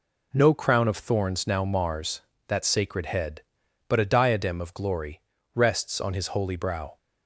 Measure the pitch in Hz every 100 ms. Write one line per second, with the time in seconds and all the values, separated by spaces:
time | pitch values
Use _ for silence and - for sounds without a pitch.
0 | _ _ _ 131 147 151 - 120 113 101
1 | - 113 95 92 - 95 95 95 87 78
2 | 78 - _ _ - 101 - - 98 95
3 | 82 95 76 76 _ _ _ _ _ 117
4 | 104 123 127 107 92 87 85 - 98 87
5 | 78 76 _ _ _ 123 117 101 - -
6 | 98 95 87 104 95 90 95 85 71 -
7 | _ _